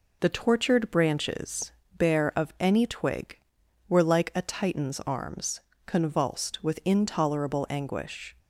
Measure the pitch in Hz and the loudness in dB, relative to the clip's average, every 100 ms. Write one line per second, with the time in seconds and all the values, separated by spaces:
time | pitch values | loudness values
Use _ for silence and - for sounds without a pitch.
0 | _ _ 175 - - 233 - 247 220 170 | _ _ -2 2 2 2 4 2 4 2
1 | 160 147 - - - - - _ _ - | 2 2 -4 -6 -8 -8 -10 _ _ 0
2 | 170 156 147 - 156 - 185 214 240 - | 2 4 2 0 -4 0 2 4 2 -2
3 | 139 - - - _ _ _ _ _ 175 | -2 -4 -10 -18 _ _ _ _ _ 4
4 | 165 165 170 180 - - 190 - 139 139 | 6 4 2 -4 -6 -4 -2 -2 -4 -4
5 | - 131 - - - - _ _ - 180 | -6 -6 -6 -8 -8 -8 _ _ -2 0
6 | 160 151 135 - - - 156 156 180 196 | 2 0 -2 -4 -8 -4 -4 -2 2 2
7 | 208 - 151 147 143 143 - 143 135 107 | 2 0 0 0 -2 -4 -4 -6 -4 -6
8 | - - - _ | -8 -12 -16 _